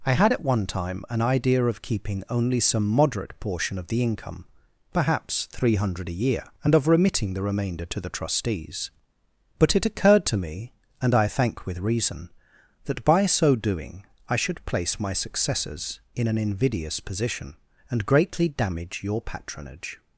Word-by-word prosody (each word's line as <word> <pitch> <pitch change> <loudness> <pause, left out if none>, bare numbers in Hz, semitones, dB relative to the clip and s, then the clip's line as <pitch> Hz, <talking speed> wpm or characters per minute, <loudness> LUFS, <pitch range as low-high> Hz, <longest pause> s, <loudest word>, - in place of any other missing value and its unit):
I 130 - +2
had 215 - +5
at 250 - -1
one 125 -7 +2
time 95 +1 -5
an 115 -1 -2
idea 130 +1 +3
of 115 -3 -1
keeping 100 -4 -4
only 120 +1 +1
some 105 -1 +4
moderate 120 -3 +1
portion 95 -2 -3
of 85 - -10
the 115 +2 0
income; 115 -3 -4 0.5
perhaps - - 0
three 120 -3 +1
hundred 95 -3 -3
a - - -5
year, 120 +7 -1 0.2
and 150 - +3
of 155 -2 +5
remitting 165 - +4
the 95 +1 -4
remainder 100 -4 -3
to - - -5
the - - -7
trustees; 105 -9 -3 0.7
but 155 - +5
it 200 - +3
occurred 210 -1 +6
to 110 - +2
me, 95 +7 -7 0.3
and 125 -1 +3
I 110 -3 +5
thank 120 -2 -1
with 90 +1 -6
reason, 105 -6 -1 0.5
that - - -5
by 180 +6 +5
so 150 -7 +5
doing 95 -4 -5 0.2
I - - +1
should - - -2
place 85 +4 -2
my 100 -2 -3
successors 100 - -2 0.2
in 120 -2 -1
an 110 0 0
invidious 105 - -1
position, 100 - -5 0.3
and 115 -4 -2
greatly 170 +4 +4
damage 95 - -4
your 105 +3 -2
patronage. 70 - -11
110 Hz, 170 wpm, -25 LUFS, 95-130 Hz, 0.7 s, occurred